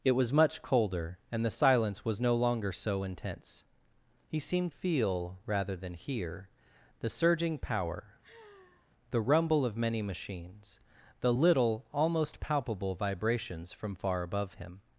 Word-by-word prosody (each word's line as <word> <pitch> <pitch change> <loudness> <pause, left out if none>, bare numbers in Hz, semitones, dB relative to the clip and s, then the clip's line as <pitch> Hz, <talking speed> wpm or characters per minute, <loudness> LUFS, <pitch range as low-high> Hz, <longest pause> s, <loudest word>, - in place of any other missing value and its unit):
It 130 - +5
was 125 0 +2
much 155 +1 +5
colder 90 -8 0
and 115 0 -1
the 115 - +1
silence 110 -3 +4
was 110 -3 -1
no 120 -1 +3
longer 120 -4 +1
so 95 +2 -1
intense. 95 -3 -5 0.6
He 155 - -2
seemed 180 +2 0
feel, 100 - -1
rather 100 -2 -1
than 90 -1 -8
hear, 95 -1 -6 0.5
the 115 - -2
surging 165 0 +2
power, - - -3 1.1
the 120 - +2
rumble 155 +3 +4
of 115 -3 -2
many 115 -1 0
machines, 95 0 -8 0.4
the 125 -1 +4
little, 125 -5 +4
almost 155 +1 +1
palpable 110 -10 -2
vibrations 100 -3 -2
from 100 -3 -7
far 90 -1 -1
above 100 0 -3
him. 90 +3 -13
110 Hz, 140 wpm, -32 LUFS, 95-130 Hz, 1.1 s, It